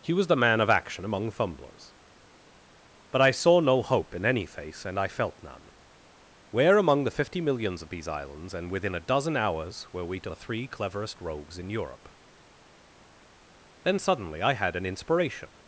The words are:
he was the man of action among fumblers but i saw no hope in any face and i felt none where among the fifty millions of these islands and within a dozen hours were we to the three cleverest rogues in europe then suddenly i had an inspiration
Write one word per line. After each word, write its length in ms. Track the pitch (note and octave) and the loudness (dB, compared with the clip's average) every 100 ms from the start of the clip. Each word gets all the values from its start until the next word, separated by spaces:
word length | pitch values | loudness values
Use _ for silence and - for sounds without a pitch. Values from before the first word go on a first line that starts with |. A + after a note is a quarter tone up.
he 120 | - | 0
was 140 | F3 F3 | -2 2
the 80 | |
man 240 | D3+ A#2+ A2+ | 4 6 6
of 100 | G#2+ | 6
action 360 | G2 - - | 4 2 -8
among 240 | F#2+ G2 A2+ | -4 -2 -2
fumblers 640 | - G2+ D2+ - - - - - - - - - - _ - - - - | -2 -2 -2 -16 -20 -20 -20 -20 -20 -20 -20 -20 -20 _ -20 -20 -20 -2
but 100 | C3 | 4
i 100 | C3+ | 4
saw 280 | B2 F3 F3 | 6 6 6
no 240 | D3 C3 | 6 4
hope 320 | - B2 D#2+ | 4 0 0
in 100 | F2+ | -2
any 220 | G#2 B2+ F2+ | 0 0 -4
face 360 | - D2+ - | -10 -12 -10
and 160 | G2 F#2+ | -6 -4
i 80 | G2 | -4
felt 360 | - G#2+ - | -2 -4 -6
none 280 | D2 C2 - - _ - - - - - - | -20 -20 -20 -20 _ -20 -20 -20 -20 -20 -4
where 280 | A2 D#3 G#3 | 4 6 6
among 260 | F3 C#3+ | 6 4
the 140 | B2+ - | 2 -2
fifty 220 | C#3+ F3+ | -4 -2
millions 440 | D#3 B2+ G#2 F2 | -2 0 -2 -4
of 60 | E2 | -8
these 180 | F2 D#2 | -10 -6
islands 460 | D2 C#2+ D2 - | -8 -8 -12 -10
and 180 | F2 F2 | -8 -6
within 240 | F#2+ G2 | -4 -4
a 100 | F2+ | -6
dozen 320 | D#2+ C3+ D3+ C#3 | -2 -2 0 0
hours 500 | G#2+ D#2+ D#2+ - - | 0 -2 -6 -12 -12
were 120 | F2+ | -10
we 140 | E2+ F#2 | -6 -8
to 100 | G2 | -8
the 60 | |
three 320 | D#2+ - A2+ B2+ | -12 -8 -8 -8
cleverest 540 | - G2+ G2+ G#2+ - | -8 -6 -6 -10 -10
rogues 380 | F2 D2+ D2+ F2 | -10 -10 -10 -12
in 100 | F#2 | -8
europe 400 | A2 D2 B1+ - - - _ - - - - - - - - - _ - - - - | -6 -8 -12 -20 -20 -20 _ -20 -20 -20 -20 -20 -20 -20 -20 -20 _ -20 -20 -20 -4
then 160 | F3 F#3+ | -2 0
suddenly 420 | - E3 F2+ D#2 | 0 -2 -4 -2
i 140 | A2 | -2
had 200 | B2 F#2+ | 0 -2
an 100 | F2+ | -2
inspiration 640 | F#2 F#2+ - E3 E3+ - - - | -4 -6 -2 0 0 -4 -16 -20